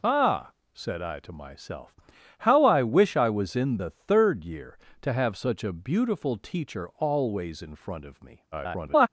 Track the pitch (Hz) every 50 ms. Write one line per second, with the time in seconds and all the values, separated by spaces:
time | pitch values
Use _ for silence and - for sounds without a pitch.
0 | - 220 277 294 277 202 117 71 62 - _ _ _ _ _ - - 120 92 85
1 | 87 85 78 71 - - 85 76 73 67 71 - - - 82 69 64 - _ _
2 | _ - _ - - - - _ - 220 262 294 302 240 175 143 123 113 120 175
3 | 208 - - 147 120 113 107 104 98 90 - 123 127 139 123 92 92 82 _ _
4 | _ - 202 220 220 208 160 95 78 85 80 143 69 127 - - - - - _
5 | - 143 120 127 131 117 101 - - 131 110 - - 104 87 85 92 127 160 214
6 | 247 240 202 - - 143 120 104 - - - 175 147 - - 107 - - _ _
7 | 156 147 143 147 135 113 101 98 87 85 80 - - 78 78 - _ - 90 78
8 | 71 71 69 _ - 64 58 _ _ _ - 76 69 90 92 92 78 - - 302
9 | 247 -